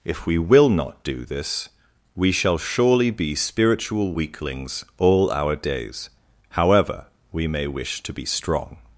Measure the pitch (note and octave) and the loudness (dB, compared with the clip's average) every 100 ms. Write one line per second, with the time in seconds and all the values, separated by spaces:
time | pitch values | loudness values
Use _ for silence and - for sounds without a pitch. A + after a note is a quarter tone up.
0 | - E2 - E2 E2 C3 C#3+ F2+ B1+ - | -6 -6 -2 0 6 6 6 2 -2 -8
1 | D2 B1+ B1 C#2 - - - _ _ _ | -8 -8 -6 -8 -6 -10 -10 _ _ _
2 | _ - F#2 F2+ F#2+ E2+ - - B2 B2+ | _ 0 0 2 0 -2 -2 2 4 4
3 | B2 A2 D#2 D2 - - A2+ A2 - G#2+ | 2 -2 -4 -4 -6 0 2 2 -2 -2
4 | G2 E2 E2 - D2 C2 C2 - - _ | -2 -2 -6 -6 -8 -8 -10 -12 -14 _
5 | F#2 F#2+ G2 C#2+ D2+ D2+ - C2 G#1+ - | 4 6 2 0 -2 -2 -2 -4 -6 -12
6 | - _ _ _ _ - F2 G2+ F2+ - | -16 _ _ _ _ 0 4 4 4 -6
7 | - _ _ E2+ D#2+ D2+ C#2+ C2+ B1 - | -14 _ _ -4 -4 -2 -4 -6 -8 -10
8 | - - B1 - - D2+ - - - | -10 -10 -8 -6 -2 -2 -4 -18 -20